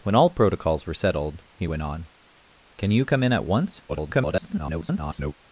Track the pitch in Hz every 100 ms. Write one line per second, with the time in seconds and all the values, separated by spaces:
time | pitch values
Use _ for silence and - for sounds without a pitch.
0 | 104 113 170 - 104 87 82 80 - 80
1 | 98 85 76 78 - - 87 78 76 76
2 | 82 _ _ _ _ _ _ - 101 110
3 | 135 139 127 117 67 104 190 - - -
4 | 76 139 131 - - 95 73 82 82 90
5 | 73 - 71 - _